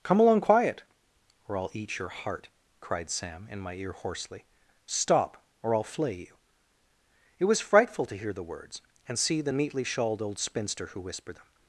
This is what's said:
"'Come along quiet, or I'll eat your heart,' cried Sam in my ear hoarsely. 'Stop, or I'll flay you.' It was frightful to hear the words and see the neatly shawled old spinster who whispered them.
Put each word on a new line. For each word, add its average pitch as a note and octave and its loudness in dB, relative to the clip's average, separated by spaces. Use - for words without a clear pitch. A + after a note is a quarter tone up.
"'Come F#3+ 4
along A3+ 8
quiet, G#3 4
or G#2 -6
I'll F#2 -4
eat G#2+ -8
your F2+ -8
heart,' - -10
cried E2+ -4
Sam F2+ -8
in G2+ -10
my F2+ -8
ear F#2+ -8
hoarsely. - -10
'Stop, - 0
or A2+ 2
I'll A2 0
flay C3+ -4
you.' F2+ -16
It F3 0
was G#3 4
frightful - 4
to G#2+ -12
hear G#2 -6
the F2+ -8
words D#2 -12
and B2 -4
see D#3 0
the C#3+ 0
neatly C3+ 0
shawled A2+ 0
old G#2 -4
spinster - -4
who F#2+ -10
whispered F2+ -10
them. - -20